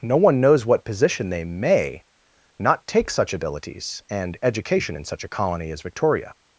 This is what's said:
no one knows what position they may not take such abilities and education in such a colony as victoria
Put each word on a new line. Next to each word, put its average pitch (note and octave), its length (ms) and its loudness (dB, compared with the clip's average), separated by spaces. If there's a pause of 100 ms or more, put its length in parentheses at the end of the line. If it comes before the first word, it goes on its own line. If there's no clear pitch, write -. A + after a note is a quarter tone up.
no A#2 160 2
one D#3+ 240 6
knows C3+ 240 6
what A#2 180 4
position A2 460 0
they F2 140 -4
may F2 600 0 (540)
not B2+ 300 0
take A3+ 220 0
such - 240 -2
abilities - 760 -8
and F#2 320 -4
education A#2 540 -2
in D2+ 100 -10
such - 200 -10
a F#2+ 40 -12
colony E2+ 440 -4
as D#2 100 -10
victoria G#2+ 520 -2 (240)